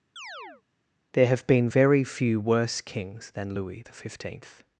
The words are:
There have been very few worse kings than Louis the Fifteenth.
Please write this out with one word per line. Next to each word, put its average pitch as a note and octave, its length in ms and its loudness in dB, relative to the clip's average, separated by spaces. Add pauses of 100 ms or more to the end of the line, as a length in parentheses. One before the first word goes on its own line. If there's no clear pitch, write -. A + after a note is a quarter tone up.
(1120)
There C3 120 6
have B2 200 0
been A#2+ 220 4
very C3+ 380 4
few A2+ 360 0
worse A2+ 420 0
kings G2+ 520 -12
than G2 220 -6
Louis G2 300 -6
the - 80 -20
Fifteenth. - 720 -14 (160)